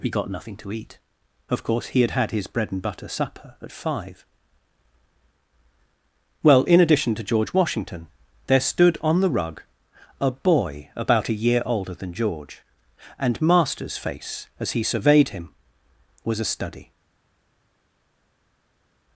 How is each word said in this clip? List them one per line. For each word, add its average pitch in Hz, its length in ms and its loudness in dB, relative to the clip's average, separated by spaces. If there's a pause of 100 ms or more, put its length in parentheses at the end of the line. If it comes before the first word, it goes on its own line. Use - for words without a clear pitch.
He 123 80 -4
got 98 220 -2
nothing 101 260 -10
to 98 140 -10
eat, 110 280 -10 (500)
of - 140 -2
course. 120 240 -2
He 131 140 2
had 117 100 4
had 117 200 -2
his 104 160 -4
bread 110 240 -4
and 95 100 -4
butter 101 260 -8
supper - 540 -8
at - 100 -14
five. 95 540 -8 (2250)
Well, 139 200 8
in 180 180 6
addition 147 340 4
to 110 80 -8
George 110 300 0
Washington, 95 540 -2 (400)
there 135 120 4
stood 175 420 2
on 160 200 2
the 190 80 2
rug 82 320 -4 (580)
a 135 120 2
boy 95 640 0
about 113 340 0
a 113 40 -2
year 117 320 0
older 95 300 -4
than 92 180 -10
George, 87 480 -4 (580)
and 123 220 -2
master's 165 560 0
face - 500 -10 (120)
as 113 120 -6
he 113 120 -2
surveyed 139 460 4
him 87 200 -10 (760)
was 110 160 -2
a 110 60 -2
study. - 460 -8 (2250)